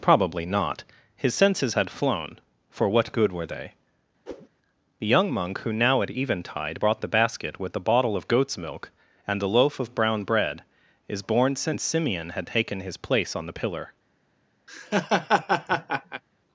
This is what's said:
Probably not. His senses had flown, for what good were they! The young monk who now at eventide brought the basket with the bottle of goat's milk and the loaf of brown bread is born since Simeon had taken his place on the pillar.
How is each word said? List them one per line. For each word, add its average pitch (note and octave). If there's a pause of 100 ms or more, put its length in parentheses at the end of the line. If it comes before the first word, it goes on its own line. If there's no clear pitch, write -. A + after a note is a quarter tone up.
Probably F2
not. F2 (320)
His B2
senses F#3
had G2+
flown, F#2+ (320)
for G#2+
what A2+
good G#2+
were E2+
they! C#2+ (1200)
The A2
young E3
monk F#2+
who A#2
now A#2
at G2
eventide F2
brought G#2+
the -
basket A2
with F#2
the -
bottle A2+
of E2+
goat's C3
milk D#2+ (340)
and G2+
the G2
loaf B2
of A#2+
brown A2
bread F#2 (440)
is G2
born B2+
since C#3
Simeon F#2+
had F#2
taken A2+
his F#2
place -
on E2
the E2
pillar. E2+ (2500)